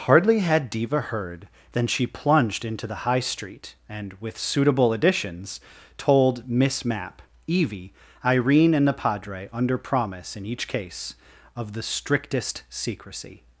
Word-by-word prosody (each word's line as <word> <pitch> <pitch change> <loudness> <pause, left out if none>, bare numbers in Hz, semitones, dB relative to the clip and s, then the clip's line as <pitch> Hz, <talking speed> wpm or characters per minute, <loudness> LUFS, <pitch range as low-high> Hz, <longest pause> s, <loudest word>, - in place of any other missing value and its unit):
Hardly 220 +7 +7
had 160 - +2
Diva 115 +7 -1
heard, 95 - -7 0.3
than 120 0 +1
she 120 +1 +1
plunged 130 -9 +2
into 110 0 -6
the 110 0 -8
High 125 +1 +3
Street, 125 0 -6
and, 105 -2 -10
with 110 +1 -9
suitable 135 -5 +3
additions, 100 - 0 0.4
told 130 -3 +3
Miss 130 +2 +2
Mapp, 105 -7 -5 0.2
Evie, 115 - -2 0.3
Irene 140 +6 +5
and 140 -2 +4
the 140 - +3
Padre 100 -4 -4
under 125 +2 0
promise 110 -10 -3
in 105 - -10
each 120 +4 -5
case, 100 -9 -6 0.4
of 110 -3 -8
the 115 0 -7
strictest - - -2
secrecy. 60 - -8
120 Hz, 140 wpm, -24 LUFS, 105-140 Hz, 0.4 s, Hardly